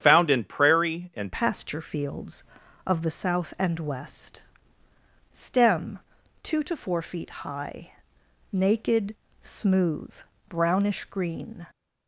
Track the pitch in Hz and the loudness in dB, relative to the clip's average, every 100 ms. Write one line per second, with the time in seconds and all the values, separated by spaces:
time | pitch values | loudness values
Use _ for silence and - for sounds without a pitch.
0 | 147 160 160 131 104 - 147 165 170 165 | 8 6 6 2 0 2 4 4 2 -4
1 | 180 - 101 - 233 202 - - - 151 | -10 -8 -6 -2 -2 -2 -8 -8 -6 -4
2 | 143 156 - - - - - _ - 165 | -4 -6 -10 -14 -18 -20 -20 _ -2 0
3 | 160 - 185 175 170 - 175 165 151 131 | 0 -2 -2 -2 -4 -4 -2 -2 -4 -6
4 | 151 - - - - _ _ _ _ _ | -8 -14 -16 -18 -20 _ _ _ _ _
5 | _ _ _ - - 247 233 170 - 190 | _ _ _ -14 -2 4 4 4 -4 -10
6 | _ _ _ _ - 311 294 330 - 170 | _ _ _ _ -2 -2 -2 -4 -2 -4
7 | 165 175 - - - 143 147 - 165 _ | -2 -8 -8 -10 -8 -8 -8 -10 -16 _
8 | _ _ _ _ _ 185 190 220 - 226 | _ _ _ _ _ 2 4 2 2 0
9 | 202 - _ _ - - 196 185 175 151 | 0 -10 _ _ -12 0 4 4 4 0
10 | - - - _ _ 165 170 190 202 - | -8 -18 -20 _ _ 0 2 4 2 -2
11 | - 196 175 165 - - 170 _ _ _ | -6 -4 -2 -4 -10 -12 -14 _ _ _